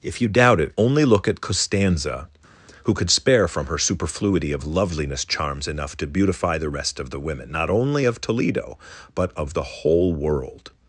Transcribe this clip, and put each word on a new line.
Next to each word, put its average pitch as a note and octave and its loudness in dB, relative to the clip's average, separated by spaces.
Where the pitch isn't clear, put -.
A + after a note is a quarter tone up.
If - -6
you A#2+ 2
doubt A#2+ 6
it, D2+ -2
only C#3 4
look G#2+ 6
at G#2 -2
Costanza, D2+ -2
who A2 2
could E2+ -2
spare A#2 4
from D2 -4
her D#2+ -4
superfluity E2+ 0
of C#2+ -6
loveliness D#2 -2
charms C#2+ -4
enough D2 -8
to - -6
beautify F2 0
the D#2 -4
rest C#2 -6
of C2 -10
the D2 -8
women, C#2+ -8
not D#2+ -4
only C3 0
of A#2+ 0
Toledo, - -2
but F2+ 0
of D2+ -6
the D#2 -2
whole E2+ 2
world." D2 -4